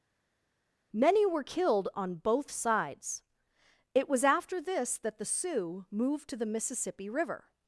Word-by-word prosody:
Many 345 - +6
were 325 -7 0
killed 300 - +2
on 185 -3 -4
both 225 - 0
sides. 225 -2 -1 0.7
It 265 +3 +3
was 265 -2 +2
after 335 +6 +4
this 305 -7 -1
that 220 -1 -6
the 210 - -6
Sioux 195 - -2
moved 260 +8 -1
to 275 - -7
the 235 -1 -2
Mississippi 215 -3 -3
river." 315 +9 -3
250 Hz, 140 wpm, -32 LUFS, 210-310 Hz, 0.7 s, Many